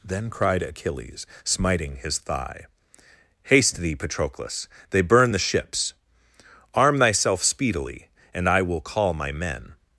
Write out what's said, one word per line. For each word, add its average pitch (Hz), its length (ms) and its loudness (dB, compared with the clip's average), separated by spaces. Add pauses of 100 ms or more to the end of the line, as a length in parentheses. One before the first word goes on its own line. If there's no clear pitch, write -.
Then 101 260 -6
cried 95 320 0
Achilles, - 640 -8 (180)
smiting 82 540 -2
his 73 220 -6
thigh: - 460 -8 (800)
"Haste - 340 4
thee, 85 180 -2
Patroclus! - 720 -6 (220)
They 98 120 4
burn 117 320 6
the 101 60 0
ships! - 560 -4 (800)
Arm 139 260 4
thyself 107 420 4
speedily, 82 680 -4 (240)
and 90 140 0
I 92 140 4
will 87 180 -2
call 98 340 0
my 71 180 -6
men!" 69 420 -8 (240)